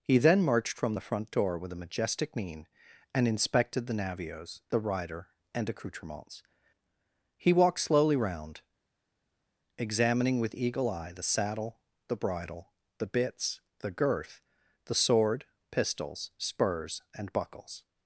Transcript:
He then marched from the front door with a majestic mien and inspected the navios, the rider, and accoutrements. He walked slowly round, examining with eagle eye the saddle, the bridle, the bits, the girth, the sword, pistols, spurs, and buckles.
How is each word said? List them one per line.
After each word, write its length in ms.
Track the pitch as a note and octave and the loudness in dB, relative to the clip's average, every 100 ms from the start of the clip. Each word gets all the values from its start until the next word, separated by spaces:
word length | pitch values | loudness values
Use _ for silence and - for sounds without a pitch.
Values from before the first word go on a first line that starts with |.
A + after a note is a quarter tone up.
He 140 | - B2+ | 6 6
then 260 | C#3+ G3 | 8 6
marched 340 | E3+ A#2 - - | 4 2 0 -2
from 180 | A#2 | -2
the 80 | G#2 | -2
front 280 | - G#2 G#2+ | -2 -4 -2
door 280 | B2 G2 F2 | 0 0 -2
with 140 | F2+ | -6
a 100 | F2 | -8
majestic 540 | F2 - A2 - D3+ A#2+ | -6 -2 -2 -2 -4 -4
mien 320 | F#2 D#2 D#2 _ - - _ | -6 -8 -14 _ -20 -20 _
and 140 | B2+ A#2+ | 2 2
inspected 580 | A2 - B2+ A#2+ C3 B2 | 2 2 2 2 -4 -4
the 80 | |
navios, 680 | A2 F#2+ F2+ E2 D#2+ E2 - _ | -4 -4 -4 -8 -8 -12 -16 _
the 100 | A2+ | -2
rider, 500 | G#2+ F#2 E2+ E2 E2+ _ _ | 0 -4 -4 -10 -12 _ _
and 140 | A#2+ A2 | -4 -4
accoutrements. 760 | - F#2 - D#2 D2 - - _ _ _ _ _ _ _ _ _ _ | -6 -10 -10 -12 -12 -14 -20 _ _ _ _ _ _ _ _ _ _
He 160 | F3+ | 4
walked 260 | F3 F3 - | 6 4 2
slowly 360 | - D3+ D3+ C#3+ | 4 4 6 4
round, 460 | G#2 E2 D#2 D#2 _ _ _ _ _ _ _ _ _ _ _ - | 0 -2 -10 -14 _ _ _ _ _ _ _ _ _ _ _ -6
examining 640 | A2 G#2 A#2 A#2+ B2+ B2+ | -4 2 4 4 2 2
with 160 | A2+ | -2
eagle 340 | - B2 A#2+ B2 | 0 -2 0 -2
eye 240 | F2 E2+ | -2 -8
the 100 | F2+ | -8
saddle, 560 | - - G#2 A2 A2 - _ _ _ | -4 0 0 -2 -6 -10 _ _ _
the 100 | A#2+ | -2
bridle, 540 | G#2 F2 F2 E2+ - _ _ _ | -2 -2 -6 -10 -14 _ _ _
the 80 | G2+ | -2
bits, 540 | B2 B2 - - - _ _ | 0 -2 -2 -8 -8 _ _
the 120 | G#2 | -8
girth, 500 | F2 C#3+ F#2 - - _ _ _ _ | 0 0 0 -4 -18 _ _ _ _
the 100 | - | -4
sword, 500 | A#2 - A#2 G#2+ B2 - _ _ | -2 4 4 4 0 -8 _ _
pistols, 600 | - - - D2 D#2 - _ | -2 -2 -4 -8 -8 -14 _
spurs, 640 | - - G#2+ E2+ D#2 - _ - | -10 0 0 0 -6 -12 _ -10
and 160 | G2+ | -4
buckles. 540 | G#2+ F2+ - - - _ _ | -4 -4 -12 -16 -18 _ _